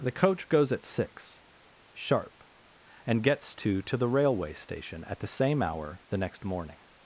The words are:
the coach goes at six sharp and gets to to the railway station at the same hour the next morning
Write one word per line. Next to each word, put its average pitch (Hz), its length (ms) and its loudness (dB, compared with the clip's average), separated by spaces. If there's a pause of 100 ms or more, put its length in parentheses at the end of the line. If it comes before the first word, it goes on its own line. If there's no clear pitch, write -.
the 127 100 0
coach - 380 2
goes 147 220 6
at - 120 -2
six - 600 -6 (500)
sharp - 500 -2 (600)
and 117 160 2
gets 139 320 2
to 98 300 0
to - 140 -2
the 120 120 2
railway 120 440 2
station - 500 -10
at - 160 -8
the - 80 -6
same 139 340 2
hour 80 480 -4
the 101 80 -2
next - 260 -4
morning 87 360 -6 (260)